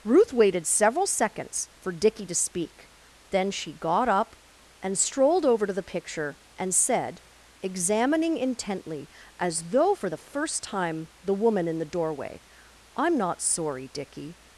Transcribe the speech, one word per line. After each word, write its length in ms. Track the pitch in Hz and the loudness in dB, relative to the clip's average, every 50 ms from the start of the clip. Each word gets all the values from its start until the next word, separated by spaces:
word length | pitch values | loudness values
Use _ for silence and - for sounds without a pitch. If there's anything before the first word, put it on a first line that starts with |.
| - | 2
Ruth 300 | 208 240 349 466 - 269 | 6 6 6 6 6 6
waited 320 | 240 220 196 180 180 160 | 4 4 4 4 0 0
several 400 | - - - 208 214 247 339 403 | 0 2 4 4 4 4 2 0
seconds 640 | 381 - - 240 208 - - 135 - - - - - - - | 0 2 0 0 -2 -2 -8 -12 -8 -8 -8 -8 -8 -14 -10
for 120 | - 185 | -8 -8
Dickie 340 | 175 160 185 214 - - 202 | -4 2 2 2 2 0 -10
to 100 | 175 175 | -4 -2
speak. 540 | - - - - 180 160 - - - - - - - - - - - - - | -2 -2 -2 -2 -6 -6 -6 -10 -20 -20 -20 -20 -20 -20 -20 -20 -20 -10 -2
Then 220 | - 190 190 196 | 0 0 0 0
she 220 | 196 - - 170 143 | -2 -6 -8 -10 -10
got 360 | - - 165 165 202 254 254 | -6 -2 0 2 2 4 4
up, 260 | 190 196 226 - - - - - - - - - - - | 2 2 0 -2 -6 -20 -20 -20 -20 -20 -20 -20 -18 -8
and 160 | - 190 196 | -6 -4 -2
strolled 480 | - - - - 269 262 285 339 381 302 | 0 -2 -2 2 4 4 6 6 4 4
over 220 | 269 233 214 214 | 4 2 2 0
to 60 | 196 190 | -2 -2
the 100 | 196 185 | -6 -6
picture, 560 | - - 175 - - - 165 151 143 135 - - - - | -4 -8 -8 -8 -6 -8 -6 -6 -6 -8 -12 -20 -20 -8
and 160 | - 185 185 180 | -6 -4 0 2
said, 480 | - - - 240 185 139 117 165 - - - - - - - - - | 2 2 2 2 0 -2 -4 -10 -12 -20 -20 -20 -20 -20 -20 -16 -10
examining 720 | - 190 185 190 170 185 214 220 240 277 311 320 320 330 320 | -8 -8 -4 -2 0 0 2 2 2 2 2 0 0 0 -2
intently, 720 | 247 254 262 247 - - 208 196 190 - 151 160 143 131 - - - - - - - | -2 -2 -4 -4 -4 -6 -6 -8 -8 -8 -10 -10 -10 -12 -14 -18 -20 -20 -20 -8 -4
as 300 | - 180 160 160 165 170 | -4 -2 -2 -4 -6 0
though 240 | 190 262 320 392 403 | 2 2 4 4 2
for 160 | - - | 0 -2
the 100 | 185 156 | -6 -6
first 460 | - - - - 285 302 320 - - | -8 -12 -10 -6 -6 -4 -4 -4 -8
time, 460 | - - - 196 180 165 160 160 160 - - - - | -8 -6 -4 -2 -2 -2 -4 -6 -8 -12 -16 -10 -4
the 100 | 185 196 | -2 -2
woman 320 | 196 220 233 214 190 170 | 2 2 2 2 2 0
in 120 | 170 160 160 | -2 -2 -4
the 60 | 165 | -6
doorway: 560 | 151 175 175 165 160 156 131 117 - - - - - - - - - - - - - - | -4 -4 -2 -2 -2 -4 -6 -8 -10 -12 -16 -20 -20 -20 -20 -20 -20 -20 -20 -20 -10 -4
"I'm 220 | - 277 339 339 | -2 0 2 2
not 240 | 262 196 170 151 - | 2 0 0 -2 -2
sorry, 480 | - - - - 160 151 135 131 135 131 | -2 -2 -2 -2 -2 -4 -4 -6 -10 -10
Dickie. 460 | - 139 139 - - 147 143 151 175 - - - - | -10 -10 -10 -10 -12 -14 -14 -14 -16 -18 -20 -20 -20